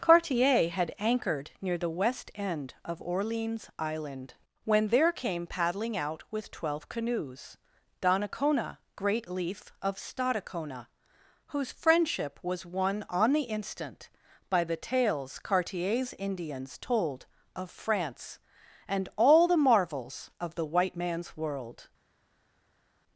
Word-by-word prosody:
Cartier 275 - +7
had 170 0 -2
anchored 210 - 0
near 180 -2 0
the 170 0 -2
west 200 +10 -1
end 170 -10 -4
of 170 -1 -6
Orleans 225 +5 -2
Island 150 -4 -5 0.3
when 215 0 +4
there 270 +10 +5
came 185 - -3
paddling 185 +6 -1
out 155 -3 -3
with 215 -1 -5
twelve 150 -1 -5
canoes, 230 - -4 0.4
Donnacona, 205 +11 +1 0.2
great 205 0 -1
leaf 180 +1 -5
of 195 0 -2
Stadacona, 170 - -4 0.6
whose 280 -3 -3
friendship 325 - +3
was 180 0 -4
won 190 +3 -1
on 220 +9 +4
the 300 0 +3
instant 215 -4 -7 0.4
by 180 -2 +4
the 165 0 -2
tales 210 - 0
Cartier's 195 +6 0
Indians 165 -9 -6
told 165 - -1 0.3
of 185 0 -6
France 180 - -3 0.5
and 195 -1 -1
all 305 +10 +9
the 350 0 +4
marvels 180 - +3
of 170 -1 -5
the 165 - -1
white 180 +3 +1
man's 175 0 -4
world. 140 -7 -6
190 Hz, 120 wpm, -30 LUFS, 165-230 Hz, 0.6 s, all